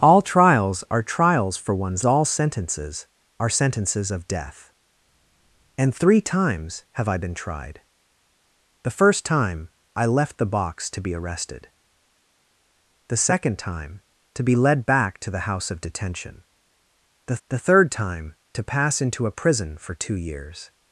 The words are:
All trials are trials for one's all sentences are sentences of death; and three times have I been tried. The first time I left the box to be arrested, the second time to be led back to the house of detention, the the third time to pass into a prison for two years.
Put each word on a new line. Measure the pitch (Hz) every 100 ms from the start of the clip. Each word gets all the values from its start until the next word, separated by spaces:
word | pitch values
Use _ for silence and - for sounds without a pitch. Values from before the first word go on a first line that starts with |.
All | 147 190
trials | - 180 180 131 98 92 -
are | 117
trials | 113 - 170 160 95 92
for | -
one's | 95 95 92
all | 120 143
sentences | 151 - 151 117 85 - 76 73 - _ _ _
are | 113
sentences | - 139 127 98 107 98
of | 95 -
death; | 90 71 - - _ _ _ _ _ _ _ _ _ _ -
and | 131
three | - 170 220
times | - 185 185 87 80 - _
have | - 107
I | 92
been | 87
tried. | 85 - 78 64 76 _ _ _ _ _ _ _ _ _ _
The | 123
first | - 196 196
time | - 156 104 82 82 _ _ 107
I | 117
left | 131 147 -
the | 107
box | 104 87 - -
to | -
be | 95
arrested, | 85 85 85 - 62 - _ _ _ _ _ _ _ _ _ _ _ _ _ -
the | 120
second | - 180 143 101
time | - 85 76 98 _ _ _
to | -
be | 123
led | 123 135 147
back | 120 135 101 -
to | -
the | 92 104
house | 95 -
of | 85
detention, | 85 - 95 87 - - _ _ _ _ _ _ _ _
the | - 123 _
the | 127
third | - 190 170
time | - 101 85 78 - _
to | -
pass | - 143 147 -
into | 131 - 113
a |
prison | - 170 127 82 78
for | -
two | 87 - 98
years. | 82 71 71 82 - _ _